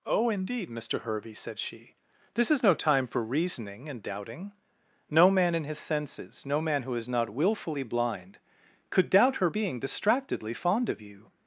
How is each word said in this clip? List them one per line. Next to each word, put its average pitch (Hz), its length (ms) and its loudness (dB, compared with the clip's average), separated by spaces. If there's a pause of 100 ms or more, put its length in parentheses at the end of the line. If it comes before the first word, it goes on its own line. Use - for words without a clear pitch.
"Oh, 208 260 2
indeed, 196 380 -2
Mister 117 300 -4
Hervey," 110 360 -4
said 110 240 -8
she, - 360 -10 (380)
"this 233 160 2
is 285 140 2
no 196 120 6
time 135 320 2
for 120 160 0
reasoning 120 680 -2
and 123 140 -10
doubting. 110 520 -8 (560)
No 165 200 8
man 180 240 4
in 160 120 -2
his 151 120 -6
senses, - 680 -4
no 147 160 0
man 151 220 0
who 127 100 -2
is 117 140 -2
not 120 200 0
wilfully 147 540 0
blind, 113 560 -4 (520)
could 160 200 2
doubt 247 260 6
her 175 140 2
being 160 320 -2
distractedly 135 760 0
fond 196 340 0
of 110 140 -4
you." 101 300 -16 (140)